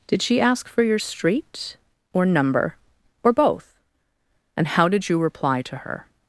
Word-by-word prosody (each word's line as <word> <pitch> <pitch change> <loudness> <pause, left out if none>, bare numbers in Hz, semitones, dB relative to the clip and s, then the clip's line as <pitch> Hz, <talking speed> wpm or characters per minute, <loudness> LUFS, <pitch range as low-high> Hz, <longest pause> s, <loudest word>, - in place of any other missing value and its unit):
'Did 205 -3 0
she 245 +3 +2
ask 250 0 +2
for 235 - +1
your 220 -2 +1
street 210 - -4 0.4
or 185 0 +2
number, 140 -7 +1 0.5
or 240 - +6
both? 295 +4 0 0.8
and 165 - 0
how 170 +3 +3
did 205 -1 0
you 170 -2 +1
reply 145 -5 -1
to - - -11
her?' - - -11
185 Hz, 160 wpm, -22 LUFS, 160-235 Hz, 0.8 s, or